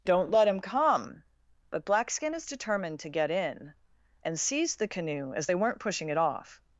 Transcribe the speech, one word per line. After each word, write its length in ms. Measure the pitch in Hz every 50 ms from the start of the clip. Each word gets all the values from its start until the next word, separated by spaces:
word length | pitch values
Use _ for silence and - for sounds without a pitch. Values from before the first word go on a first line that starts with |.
| _
Don't 280 | 185 180 180 185 -
let 160 | 208 220 214
him 120 | 208 196 190
come!' 600 | - 190 214 262 311 311 233 139 101 - - - - _ _ _ _ _ - _ _ _
But 160 | - 160 156
Blackskin 480 | - 202 214 240 - - - 302 311
is 140 | 311 330 -
determined 540 | - 285 254 - 220 208 202 185 165 156 147
to 100 | - 160
get 200 | 147 160 151 147
in, 440 | 165 190 185 147 - - - 147 - _ _ _ _ _ _ _ _ _ _
and 140 | 165 165
seized 400 | 156 - - 277 294 339 330 -
the 100 | - 220
canoe 460 | 208 - 190 170 156 147 143 139 131 113
as 140 | 151 151
they 100 | 185 180
weren't 240 | 180 214 240 - -
pushing 300 | - - 170 - 160 156
it 80 | 147
off. 440 | 160 165 151 127 - - - - - _ _ _